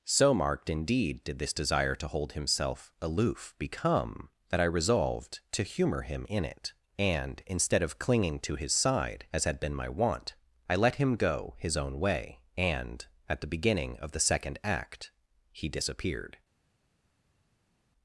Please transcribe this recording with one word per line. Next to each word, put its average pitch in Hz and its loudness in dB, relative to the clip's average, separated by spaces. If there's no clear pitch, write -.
So 139 6
marked 73 2
indeed 80 0
did 69 -4
this 73 -2
desire 69 2
to - -8
hold 73 -2
himself 71 -2
aloof 85 -2
become 76 -2
that 87 2
I 87 6
resolved 82 2
to 104 -2
humor 170 0
him 69 -6
in 98 0
it, - -10
and 76 0
instead 92 2
of - -4
clinging 95 2
to 76 -4
his 71 -2
side 98 0
as 80 0
had 76 0
been 73 -2
my 64 -4
wont, 78 -2
I 90 2
let 117 4
him 131 2
go 78 0
his 82 -2
own 69 -2
way, - 0
and, 65 -2
at 76 -2
the 76 -6
beginning 78 0
of 76 -10
the - -6
second - 0
act, - -4
he - -6
disappeared. - -4